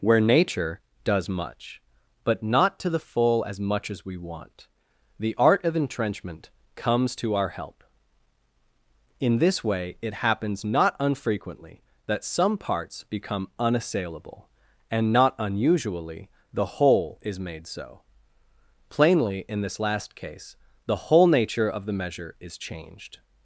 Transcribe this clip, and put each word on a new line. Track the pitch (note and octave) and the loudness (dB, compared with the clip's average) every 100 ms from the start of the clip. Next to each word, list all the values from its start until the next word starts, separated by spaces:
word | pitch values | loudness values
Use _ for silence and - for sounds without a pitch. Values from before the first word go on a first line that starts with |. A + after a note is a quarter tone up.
Where | G#2 A2+ | 6 4
nature | A2 C3+ F3+ - E2 E2 _ _ | 6 4 4 -2 -6 -8 _ _
does | - G2+ F2 | -2 0 -2
much, | F2+ D2+ - - - _ _ _ _ | -6 -6 -12 -20 -20 _ _ _ _
but | - A2+ | -2 -2
not | A2 B2 F#3+ _ | 2 2 2 _
to | F3+ | -4
the | D#3+ | -4
full | - A#2 A#2+ A#2 | -2 0 2 2
as | - G2+ | 0 -4
much | G2+ G#2 - | -2 -2 -4
as | G2 | -10
we | F#2+ F2+ | -8 -10
want, | E2+ E2 - _ - _ _ _ _ - | -10 -12 -14 _ -20 _ _ _ _ -6
the | A2 A2 | -4 4
art | C3+ F#3+ | 4 6
of | F3 | 2
entrenchment | D#3+ C#3 - A2 G#2 F2+ E2 - _ _ | 0 -2 -2 -4 -4 -10 -14 -18 _ _
comes | - B2 A#2+ B2+ - | -6 0 2 2 -2
to | A2+ | -2
our | G2+ F#2+ | 0 -2
help. | - D2 _ _ _ _ _ _ _ _ _ _ _ _ _ _ _ | -4 -14 _ _ _ _ _ _ _ _ _ _ _ _ _ _ _
In | B2+ A#2 | 0 4
this | E3+ F#3 | 2 0
way | A2 F#2+ F2+ - | -2 -2 -4 -8
it | A2+ G#2+ | -10 -2
happens | A#2+ A2 G#2+ G2 | 0 0 -2 -4
not | G#2 B2+ F#3+ - | -2 2 2 0
unfrequently | C#3+ C3+ A#2+ G#2+ - - D#2+ - _ _ - | -2 0 -2 -2 -4 -14 -18 -20 _ _ -6
that | G#2+ | -4
some | - - F#3+ G#3 | -2 0 0 0
parts | - F2+ E2 - - | -2 -4 -4 -14 -8
become | G#2+ - G2+ F#2+ - | -8 -4 -6 -6 -2
unassailable, | A#2 A#2+ - G#2 F2 D#2+ - - _ _ _ _ _ | 0 0 -2 -6 -6 -10 -14 -18 _ _ _ _ _
and | A2+ A2 | 0 2
not | A#2 C3 - | 4 4 2
unusually | G#2 G2 C3 F3 G#2+ F2 E2 E2 - _ _ | -4 0 2 2 0 -6 -8 -12 -16 _ _
the | A#2 G2 - | -4 -4 4
whole | C#3+ A2 E2 - | 4 6 2 -8
is | G#2+ F#2+ | -8 -6
made | F2+ D#2+ E2+ | -8 -10 -12
so: | - B1+ - _ _ _ _ _ _ _ _ _ | -12 -14 -16 _ _ _ _ _ _ _ _ _
plainly | - D#3 F3+ A2 F#2+ - | 2 4 6 2 -2 -4
in | G#2+ | -4
this | G2 - | -4 -4
last | G#2+ G#2+ - | -4 -4 -6
case, | - D#2+ D#2+ - - - _ - | -14 -14 -14 -18 -20 -20 _ -4
the | G2+ - | -4 4
whole | D#3+ F3+ | 6 8
nature | C#3+ G#2+ - G#2+ | 6 2 0 -2
of | G#2 | -2
the | G2 | -6
measure | G2+ F2+ F2 E2 - | -4 -6 -8 -14 -14
is | F2 - | -16 -14
changed. | - E2+ - - - - _ _ | -12 -12 -14 -18 -20 -20 _ _